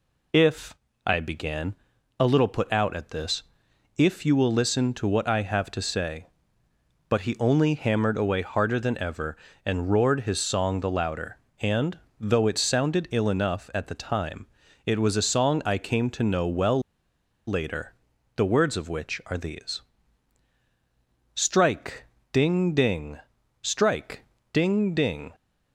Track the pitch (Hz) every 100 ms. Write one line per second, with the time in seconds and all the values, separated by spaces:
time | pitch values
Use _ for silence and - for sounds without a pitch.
0 | _ _ _ 156 160 151 - - _ _
1 | - 87 82 80 80 76 80 - _ _
2 | _ - 127 135 117 - - 107 107 85
3 | 80 80 80 - - _ _ _ _ -
4 | 160 - 151 139 127 117 120 - 123 123
5 | 104 104 117 110 98 101 98 - - 98
6 | 85 80 - _ _ _ _ _ _ _
7 | _ 107 120 - 117 147 156 151 120 107
8 | 110 107 101 92 90 104 107 120 123 120
9 | 87 82 78 - - - - 92 87 104
10 | 123 139 104 92 - 98 95 95 95 90
11 | 82 80 82 - _ _ 104 107 151 180
12 | _ _ 107 117 110 101 - 127 147 175
13 | 165 120 107 95 101 90 - 101 - -
14 | - 110 87 98 98 _ _ _ - 110
15 | 110 101 - 123 131 151 104 98 - 117
16 | 120 - 113 92 87 87 98 131 - _
17 | _ _ _ _ - 95 78 80 - _
18 | _ _ _ - 98 123 165 98 80 80
19 | 73 - - 90 82 78 - - _ _
20 | _ _ _ _ _ _ _ _ _ _
21 | _ _ _ - - 185 170 104 - -
22 | - _ _ 131 151 180 180 147 123 85
23 | 73 73 _ _ _ _ - - 208 92
24 | - - _ _ _ 156 180 202 202 160
25 | 127 76 73 - _ _ _